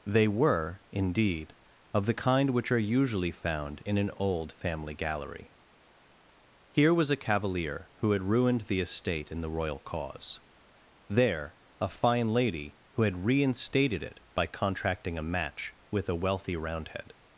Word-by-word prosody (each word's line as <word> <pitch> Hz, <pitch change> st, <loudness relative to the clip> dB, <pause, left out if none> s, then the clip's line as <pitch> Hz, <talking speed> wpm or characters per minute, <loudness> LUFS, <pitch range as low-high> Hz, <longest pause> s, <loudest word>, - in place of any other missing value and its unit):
They 110 Hz, +1 st, +5 dB
were, 100 Hz, -, +2 dB
indeed, 95 Hz, -4 st, 0 dB, 0.4 s
of 105 Hz, -1 st, +1 dB
the 115 Hz, -, +3 dB
kind 130 Hz, +2 st, +3 dB
which 125 Hz, 0 st, 0 dB
are 115 Hz, -4 st, +3 dB
usually 110 Hz, -8 st, +2 dB
found 75 Hz, -3 st, -4 dB
in 105 Hz, 0 st, 0 dB
an 100 Hz, -1 st, +1 dB
old 90 Hz, -5 st, -2 dB
family 80 Hz, -4 st, -5 dB
gallery. 75 Hz, -2 st, -6 dB, 1.2 s
Here 155 Hz, +3 st, +6 dB
was 160 Hz, -4 st, +3 dB
a 145 Hz, -, +4 dB
cavalier 95 Hz, -, -1 dB
who 105 Hz, -, +2 dB
had 100 Hz, -2 st, +1 dB
ruined 120 Hz, +3 st, +3 dB
the 95 Hz, -2 st, 0 dB
estate 85 Hz, -3 st, -2 dB
in 80 Hz, +1 st, -6 dB
the 80 Hz, -1 st, -5 dB
royal 80 Hz, -3 st, -3 dB
cause; -, -, -7 dB, 0.7 s
there, 100 Hz, -, +2 dB, 0.2 s
a -, -, 0 dB
fine 120 Hz, -1 st, +2 dB
lady 105 Hz, -11 st, 0 dB, 0.2 s
who 115 Hz, -, +2 dB
had 95 Hz, -3 st, 0 dB
reinstated 135 Hz, +1 st, +3 dB
it -, -, -11 dB
by -, -, +2 dB
contracting 95 Hz, -3 st, -2 dB
a -, -, -4 dB
match 80 Hz, -2 st, -3 dB, 0.2 s
with 100 Hz, -2 st, -2 dB
a 90 Hz, -, +1 dB
wealthy 95 Hz, +1 st, -1 dB
Roundhead. 80 Hz, -1 st, -7 dB
100 Hz, 150 wpm, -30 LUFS, 80-120 Hz, 1.2 s, Here